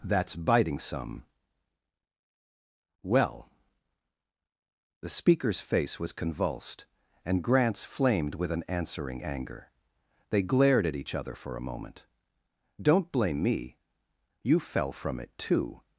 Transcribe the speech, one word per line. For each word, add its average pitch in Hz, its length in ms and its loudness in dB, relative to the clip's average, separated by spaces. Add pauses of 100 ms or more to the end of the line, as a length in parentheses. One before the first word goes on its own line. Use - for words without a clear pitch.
That's 92 320 0
biting 85 440 4
some." 58 460 -8 (1800)
"Well!" 92 460 0 (1500)
The 87 80 -8
speaker's 147 500 2
face - 400 -2
was 85 140 -4
convulsed, 80 720 -4 (400)
and 90 180 0
Grant's 120 400 2
flamed 95 520 0
with 80 160 -2
an 82 160 -2
answering 78 560 -4
anger. 64 500 -8 (580)
They 104 120 2
glared 127 440 4
at 73 100 0
each 69 180 -6
other 64 200 -4
for 62 220 -8
a 60 60 -8
moment. 57 440 -8 (760)
"Don't 160 300 4
blame 87 300 2
me. 76 360 -2 (640)
You 160 180 4
fell 71 320 -2
from 67 280 -6
it, - 180 -14
too." 67 440 -2 (160)